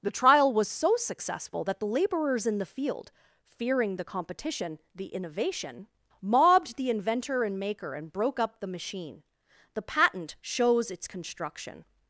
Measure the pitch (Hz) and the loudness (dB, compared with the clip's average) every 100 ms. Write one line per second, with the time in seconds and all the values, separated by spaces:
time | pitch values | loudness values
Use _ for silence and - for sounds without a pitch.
0 | 196 - 254 294 277 214 208 - 330 466 | -6 4 8 8 8 4 0 0 2 2
1 | - - - 160 - 170 165 190 208 240 | 0 -6 -6 -8 -6 -4 -4 -2 -2 0
2 | 392 339 294 247 214 208 190 - 277 170 | 0 0 0 0 0 -2 -4 -4 -4 -4
3 | - _ _ _ _ _ 240 262 214 185 | -10 _ _ _ _ _ 0 2 2 -2
4 | 175 190 170 175 311 - 170 156 _ 170 | -4 -6 -6 -6 -6 -4 -6 -8 _ -12
5 | 190 190 175 151 311 - 147 120 196 _ | -8 -6 -6 -2 -2 -4 -10 -12 -18 _
6 | _ _ 190 240 339 359 - - 262 220 | _ _ 2 6 8 6 4 -4 -2 0
7 | 190 240 240 254 220 190 196 208 165 135 | 0 -2 -2 0 0 -2 -4 -6 -8 -8
8 | 160 185 240 285 226 _ 190 180 - 196 | -8 -2 -2 0 -2 _ -8 -8 -8 -10
9 | 160 110 _ _ _ _ _ - - 302 | -10 -14 _ _ _ _ _ -10 -4 2
10 | 339 185 160 - - - 240 240 233 180 | 2 0 -10 -12 -8 0 2 2 0 -8
11 | - 185 170 - 151 - - 147 - _ | -10 -10 -12 -8 -10 -8 -14 -16 -20 _